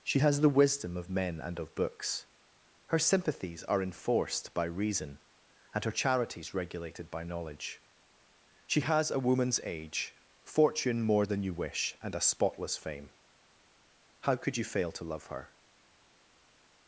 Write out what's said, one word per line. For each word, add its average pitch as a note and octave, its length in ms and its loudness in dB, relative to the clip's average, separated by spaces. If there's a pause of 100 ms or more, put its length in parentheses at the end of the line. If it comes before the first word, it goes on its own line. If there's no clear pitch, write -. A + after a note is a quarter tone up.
She - 160 2
has C#3+ 240 6
the D3+ 80 8
wisdom C3+ 480 4
of F2 120 -6
men F#2 320 0
and E2+ 180 -6
of D#2+ 160 -8
books. - 520 -2 (600)
Her D#3+ 120 0
sympathies C#3+ 640 0
are G2 180 2
enforced F#2+ 720 -2
by E2+ 120 0
reason, E2+ 560 -4 (540)
and G#2 100 -2
her A2+ 60 0
charities B2 640 -2
regulated E2+ 560 -6
by E2 120 -6
knowledge. E2+ 600 -8 (840)
She - 160 2
has D#3 300 2
a C3+ 80 0
woman's B2+ 440 2
age, D#2+ 520 -6 (280)
fortune B2 600 2
more G#2+ 220 4
than G2+ 180 -2
you F#2+ 100 -2
wish, - 480 -4
and G2+ 140 -6
a E2+ 60 -2
spotless - 560 0
fame. C#2+ 340 -10 (1120)
How C3+ 120 2
could B2 220 -4
you A2+ 80 -2
fail F2 280 -2
to - 120 -10
love D#2 220 -8
her? - 280 -12 (1300)